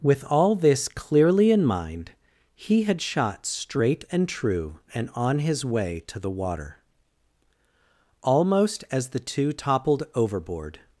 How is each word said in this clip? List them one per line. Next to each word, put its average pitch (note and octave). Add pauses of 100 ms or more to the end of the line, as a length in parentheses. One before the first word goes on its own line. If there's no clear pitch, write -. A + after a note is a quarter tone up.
With C#3+
all F3
this D3+
clearly F3+
in G#3+
mind E2+ (440)
he A3
had G3+
shot A2+
straight -
and F3+
true E2 (140)
and A2+
on B2+
his D3
way G2+
to -
the G2
water F2+ (1400)
almost F#3+
as C3
the B2+
two C#3+
toppled C#3+ (100)
overboard. F2+ (220)